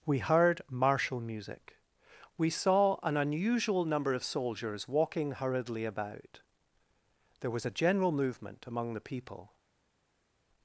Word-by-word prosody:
We 145 Hz, -3 st, +2 dB
heard 170 Hz, +5 st, +5 dB
martial 130 Hz, -1 st, +2 dB
music 110 Hz, -3 st, -10 dB, 0.6 s
we 160 Hz, 0 st, +2 dB
saw 195 Hz, +3 st, +4 dB
an 155 Hz, -3 st, 0 dB
unusual 185 Hz, +6 st, +1 dB
number 145 Hz, -4 st, 0 dB
of 125 Hz, -, -5 dB
soldiers 110 Hz, -6 st, -4 dB
walking 150 Hz, +1 st, 0 dB
hurriedly 125 Hz, -4 st, -3 dB
about 105 Hz, -1 st, -8 dB, 1.0 s
there 125 Hz, -, -3 dB
was 120 Hz, +1 st, -3 dB
a 125 Hz, -, -5 dB
general 185 Hz, +2 st, +3 dB
movement 125 Hz, -, -3 dB
among 120 Hz, -1 st, -5 dB
the 105 Hz, -, -7 dB
people. 130 Hz, -2 st, -11 dB
135 Hz, 125 wpm, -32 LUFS, 120-165 Hz, 1.0 s, heard